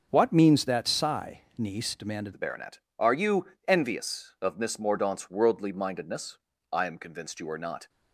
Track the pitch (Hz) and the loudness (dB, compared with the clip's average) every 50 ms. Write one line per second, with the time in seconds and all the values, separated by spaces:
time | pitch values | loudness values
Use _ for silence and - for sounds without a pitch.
0 | _ _ - 147 220 254 - 160 160 160 147 127 - 131 123 117 - - - - | _ _ 4 4 4 6 6 8 8 8 8 6 4 0 -2 0 0 -2 -2 0
1 | 160 151 147 107 - - - - _ _ _ - 113 101 95 107 117 - - _ | 0 -2 -2 -4 -8 -10 -16 -20 _ _ _ -6 -6 -4 -4 -6 -6 -6 -8 _
2 | 107 104 107 104 104 101 92 - 82 73 62 - - - - _ _ _ _ - | -8 -8 -6 -6 -8 -10 -8 -6 -6 -6 -6 -8 -12 -16 -16 _ _ _ _ 2
3 | 107 117 123 151 202 214 202 190 - - _ _ _ - 190 175 143 117 95 69 | 2 2 4 2 2 2 0 0 -2 -4 _ _ _ 2 2 2 2 0 -4 -6
4 | - - - - - - _ _ 95 95 - 101 113 110 - - 107 104 104 98 | -6 -10 -10 -12 -14 -20 _ _ -4 -4 -2 -2 -6 -6 -6 -4 -2 -2 0 0
5 | 104 98 95 - - _ 90 101 117 117 107 - 98 101 90 95 98 95 92 90 | 0 -2 -2 -6 -10 _ 0 4 4 4 4 2 -6 -8 -6 -4 -6 -4 -6 -8
6 | 78 80 101 78 - - - _ _ _ _ _ _ _ - 85 92 90 82 80 | -8 -10 -10 -10 -10 -14 -16 _ _ _ _ _ _ _ -2 -2 -2 -2 -6 -12
7 | - 87 76 82 80 76 - - 87 78 78 80 82 82 76 - - _ _ _ | -16 -14 -12 -12 -12 -12 -12 -10 -8 -8 -8 -8 -8 -8 -10 -10 -14 _ _ _
8 | _ _ | _ _